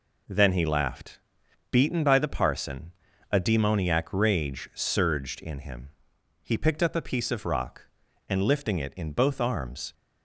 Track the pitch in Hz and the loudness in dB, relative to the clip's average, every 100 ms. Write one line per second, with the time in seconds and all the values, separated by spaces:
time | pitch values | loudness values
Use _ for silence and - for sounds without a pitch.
0 | _ _ - 98 101 92 78 76 69 - | _ _ -6 4 4 4 2 2 0 -4
1 | - - _ _ _ _ _ 123 151 175 | -18 -20 _ _ _ _ _ 2 2 2
2 | 143 135 139 - 85 69 - 67 80 - | 2 2 2 0 0 0 -6 -8 -10 -18
3 | _ _ _ 101 92 113 107 107 90 82 | _ _ _ 0 4 2 4 2 2 0
4 | - 98 110 92 71 65 - - - - | 0 0 2 2 -2 -6 -12 -8 -4 2
5 | 87 73 65 - 82 71 69 62 69 _ | 2 2 -4 -10 -8 -8 -8 -10 -12 _
6 | _ _ _ _ _ 113 156 156 165 170 | _ _ _ _ _ 0 0 2 -2 -2
7 | - 127 - 113 87 69 62 - - _ | -4 -4 -2 -4 -2 -2 -2 -10 -20 _
8 | _ _ _ 95 101 143 - 90 69 90 | _ _ _ 0 2 0 0 -2 -4 -6
9 | 80 73 135 139 123 95 62 62 - _ | -6 0 0 0 -4 -2 -6 -10 -14 _
10 | _ _ | _ _